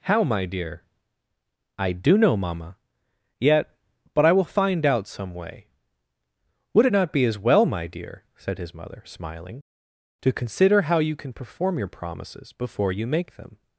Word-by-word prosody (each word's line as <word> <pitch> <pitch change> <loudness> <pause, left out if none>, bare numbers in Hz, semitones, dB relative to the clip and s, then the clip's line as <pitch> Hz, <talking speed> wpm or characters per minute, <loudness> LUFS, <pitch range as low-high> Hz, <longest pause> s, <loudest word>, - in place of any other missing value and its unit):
"How, 215 +4 +2
my 105 -8 -1
dear?" 90 -3 -7 0.9
"I 95 -2 -1
do 95 - +4
know, 220 - +5
mamma, 85 -2 -6 0.6
yet 150 +4 +3 0.4
but 150 +1 +4
I 165 - +8
will 190 +2 +4
find 190 -3 0
out 120 -8 +2
some 95 -3 -9
way." 85 -1 -13 1.1
"Would 225 +4 +6
it 255 - +3
not 190 -5 +1
be 135 -3 +3
as 110 -3 -1
well, 125 - +5
my 85 - -3
dear," - - -13
said - - -7
his 85 -1 -10
mother, - - -14
smiling, 80 - -12 0.6
"to 130 - +2
consider 190 - +3
how 165 +1 +1
you 155 -1 -1
can 135 -4 -11
perform 165 +8 -4
your 100 - -3
promises 85 -1 -12
before 105 -6 -4
you 110 +4 -5
make 165 +6 -3
them?" - - -18
125 Hz, 170 wpm, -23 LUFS, -, 1.1 s, I